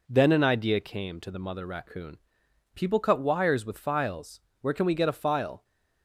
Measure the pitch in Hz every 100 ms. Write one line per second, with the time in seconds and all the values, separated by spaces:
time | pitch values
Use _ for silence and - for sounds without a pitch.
0 | - 123 143 156 139 120 110 104 - 104
1 | 95 85 98 92 95 92 90 87 - 92
2 | 80 - _ _ _ _ _ - 185 214
3 | 214 151 139 165 185 131 107 101 - 147
4 | 127 85 76 - _ _ 135 143 185 165
5 | 160 - 147 147 95 - _ _ _ _